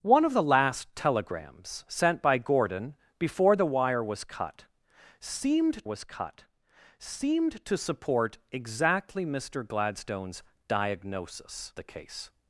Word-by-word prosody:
One 265 +10 +8
of 325 - +1
the 220 - +5
last 135 -3 +4
telegrams - - -3
sent 170 -1 +2
by 140 -3 +6
Gordon 120 -1 0 0.2
before 185 +4 +5
the 195 -3 +3
wire 130 -4 +2
was 105 -2 -5
cut - - -8 0.6
seemed 315 +3 0
was - - -8
cut - - -10 0.6
seemed 310 -2 -1
to 200 - +1
support 125 - -1
exactly 160 - 0
Mister 135 -2 -5
Gladstone's 105 -3 -4 0.3
diagnosis 100 -3 -4
the - - -11
case. - - -12
135 Hz, 120 wpm, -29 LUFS, -, 0.6 s, One